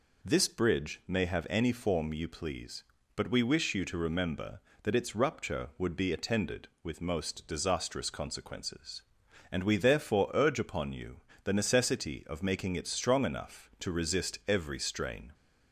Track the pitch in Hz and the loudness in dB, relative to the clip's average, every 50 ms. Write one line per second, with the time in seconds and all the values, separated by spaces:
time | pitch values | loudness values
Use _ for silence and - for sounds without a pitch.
0 | _ _ _ _ _ 92 131 185 - - - - 113 117 85 69 73 76 - - | _ _ _ _ _ 2 2 4 2 0 0 2 4 4 4 2 0 -6 -10 -12
1 | _ - 90 92 92 87 92 87 78 - 82 107 120 123 120 - - 107 95 82 | _ -2 2 2 2 2 0 -2 -2 0 0 2 2 2 0 0 0 2 2 2
2 | 78 78 78 78 82 80 - - 85 80 67 60 60 58 - - - _ _ _ | 0 -2 -2 -4 -6 -6 -6 -8 -6 -6 -6 -8 -10 -12 -14 -16 -16 _ _ _
3 | _ _ _ - 104 87 110 123 120 117 147 160 156 - - 98 85 - - 85 | _ _ _ -4 -2 2 2 2 4 4 2 2 0 0 0 -2 -2 -2 -2 -2
4 | 82 80 82 90 92 85 73 - 50 50 - - _ _ _ _ - 107 113 123 | 0 0 0 0 0 0 -2 -4 -8 -10 -12 -14 _ _ _ _ -2 0 2 2
5 | 120 - - 101 127 151 - - - - 78 64 62 78 - - 90 90 80 90 | 0 0 0 0 0 0 0 -6 -6 -4 -4 -4 -6 -8 -4 -2 -2 -2 0 0
6 | 95 92 80 - - - 117 110 92 - 107 98 - - _ _ _ 82 78 - | 0 0 0 -2 0 0 0 0 0 -2 -4 -10 -12 -18 _ _ _ -8 -8 -4
7 | 85 87 87 78 - - - - - - 82 73 67 92 90 80 - - - 71 | -2 -2 -2 -2 -2 -6 -10 -10 -8 -6 -6 -2 2 2 2 2 0 -4 -6 -6
8 | 65 - - - 76 69 - - - - - - - - - - - - - - | -6 -6 -6 -6 -6 -6 -6 -10 -10 -10 -12 -10 -10 -10 -12 -12 -14 -14 -14 -14
9 | _ _ _ _ _ _ - - - - - 92 92 104 107 98 85 127 143 151 | _ _ _ _ _ _ -20 -20 -14 -4 -4 0 4 4 4 6 6 6 6 6
10 | - - 110 101 95 - - 98 139 156 135 120 107 - - 87 73 69 67 62 | 2 2 4 4 4 4 4 4 4 4 4 0 -4 -2 -2 -4 -4 -2 -6 -8
11 | 58 60 62 - _ _ - - _ 98 98 104 101 - - 127 120 - 135 - | -10 -12 -14 -18 _ _ -20 -6 _ 0 2 2 2 4 4 4 4 2 -2 -2
12 | - - 67 58 - - 80 78 98 98 95 - - 95 90 80 - - - - | -2 -6 -8 -8 -8 -10 -6 -4 0 0 0 0 0 -2 -2 -2 -4 -4 -6 -2
13 | - 123 127 139 127 85 69 57 50 - - - - - - _ - 98 82 85 | 2 2 2 4 2 0 -2 -4 -8 -10 -16 -20 -20 -20 -16 _ -6 -2 0 0
14 | 82 80 92 90 - - - - _ - 104 98 80 71 69 65 - - - - | 0 2 0 0 0 -2 -8 -6 _ 2 2 2 2 -4 -6 -4 -6 -6 -4 -4
15 | 76 64 57 50 57 62 - _ _ _ _ _ _ _ | -4 -4 -6 -8 -12 -16 -20 _ _ _ _ _ _ _